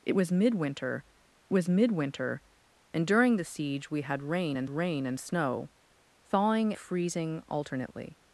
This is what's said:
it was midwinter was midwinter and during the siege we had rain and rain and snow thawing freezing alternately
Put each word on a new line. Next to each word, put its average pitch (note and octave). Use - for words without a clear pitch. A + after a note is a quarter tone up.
it -
was F3+
midwinter D#3
was F3+
midwinter D#3
and E3
during A3+
the F3
siege C#3
we D3
had C#3
rain D3+
and C3
rain D3
and B2+
snow C3+
thawing G#3+
freezing E3+
alternately C3